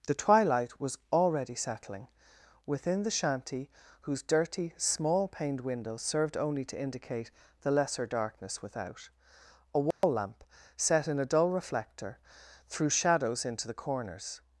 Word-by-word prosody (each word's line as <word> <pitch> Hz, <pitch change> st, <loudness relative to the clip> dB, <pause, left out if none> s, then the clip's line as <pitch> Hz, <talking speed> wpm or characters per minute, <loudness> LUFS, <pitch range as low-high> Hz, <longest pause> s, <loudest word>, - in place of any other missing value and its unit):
The 145 Hz, -, +2 dB
twilight 140 Hz, -, +5 dB
was 135 Hz, -1 st, -4 dB, 0.2 s
already 155 Hz, -7 st, +3 dB
settling; 115 Hz, -4 st, -6 dB, 0.6 s
within 175 Hz, +7 st, -1 dB
the 225 Hz, -, -1 dB
shanty, 135 Hz, -, -1 dB, 0.3 s
whose 140 Hz, -3 st, -4 dB
dirty, 165 Hz, +2 st, +1 dB
small 175 Hz, +5 st, +3 dB
paned 145 Hz, -7 st, -4 dB
windows 115 Hz, -3 st, -5 dB
served 155 Hz, -1 st, 0 dB
only 145 Hz, -3 st, -1 dB
to -, -, -8 dB
indicate 125 Hz, -3 st, -6 dB, 0.3 s
the 140 Hz, -, -1 dB
lesser 140 Hz, -3 st, +2 dB
darkness 110 Hz, -5 st, -4 dB
without, -, -, -10 dB, 0.6 s
a -, -, +5 dB
wall 165 Hz, +6 st, +2 dB
lamp, 105 Hz, -1 st, -4 dB, 0.3 s
set 160 Hz, -1 st, +4 dB
in 145 Hz, -3 st, 0 dB
a 135 Hz, -2 st, -2 dB
dull 160 Hz, +2 st, +6 dB
reflector, 185 Hz, -1 st, -5 dB, 0.5 s
threw 150 Hz, -, 0 dB
shadows 150 Hz, -8 st, +4 dB
into 115 Hz, -3 st, -4 dB
the 115 Hz, -, -8 dB
corners. 130 Hz, -5 st, -6 dB
140 Hz, 140 wpm, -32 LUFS, 120-160 Hz, 0.6 s, dull